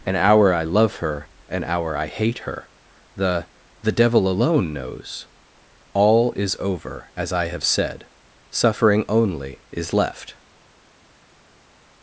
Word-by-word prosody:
An 95 - -1
hour 100 0 +6
I 85 -2 0
love 105 +7 +2
her, 75 -2 -5 0.2
an - - -4
hour 85 -2 -2
I 75 - -3
hate 110 +8 -2
her. - - -9 0.5
The 90 -3 -1 0.4
The 110 - +2
devil 120 -4 +4
alone 95 - +1
knows! 65 -3 -9 0.7
All 110 +4 +4
is 100 -1 -1
over, 95 -4 -6
as 85 0 -4
I 90 -2 0
have 85 +1 -8
said, - - 0 0.4
suffering 110 -2 +3
only 95 -12 -1
is 85 -1 -6
left. - - -2
95 Hz, 130 wpm, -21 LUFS, 85-110 Hz, 0.7 s, hour